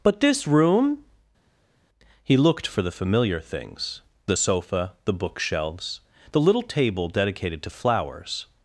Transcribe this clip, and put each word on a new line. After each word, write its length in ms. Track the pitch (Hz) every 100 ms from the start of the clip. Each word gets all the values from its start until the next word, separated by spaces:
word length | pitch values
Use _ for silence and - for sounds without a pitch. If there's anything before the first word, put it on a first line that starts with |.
But 160 | 208 202
this 300 | 285 269 -
room! 560 | 151 165 202 285 294 _ _ _ _ _ _ _ _ _ _ _ _
He 140 | - 135
looked 300 | 156 - -
for 140 | -
the 120 | 90
familiar 480 | - 92 110 117 85
things 640 | - 76 55 - - - _ _ -
the 100 |
sofa, 600 | 90 - 95 - 92 92 - -
the 80 |
bookshelves, 880 | 90 90 - - 82 78 85 - - _ _ -
the 80 | 156
little 220 | 160 233
table 440 | 240 151 123 92 85
dedicated 560 | 101 101 95 92 80
to 80 | -
flowers. 760 | - 123 113 73 64 - - - _